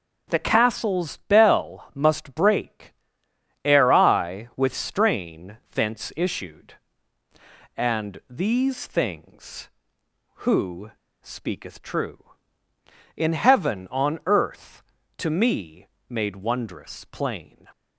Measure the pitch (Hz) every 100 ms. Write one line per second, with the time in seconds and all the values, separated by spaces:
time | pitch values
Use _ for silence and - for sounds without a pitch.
0 | _ _ _ 160 - 226 240 - 214 185
1 | 160 - _ 208 214 110 78 92 - 135
2 | 151 151 - 147 196 175 - _ - _
3 | _ _ _ _ _ _ 147 143 127 160
4 | 175 101 87 95 117 - 131 - - -
5 | 214 120 85 80 90 107 _ - 107 110
6 | - - 180 - 87 78 - - _ _
7 | _ _ _ _ - - - - 123 113
8 | 104 95 _ 127 202 240 269 247 - -
9 | 113 78 - - - - - _ _ _
10 | _ _ _ _ 240 180 95 87 107 _
11 | _ _ - - - 101 90 - - 170
12 | 95 - _ _ _ _ _ _ _ _
13 | _ - 160 160 240 262 156 98 92 131
14 | 143 156 - 196 90 - - - _ _
15 | _ - 160 160 240 143 82 80 - _
16 | _ 120 104 95 101 123 110 80 76 -
17 | - - 139 101 76 _ - _ _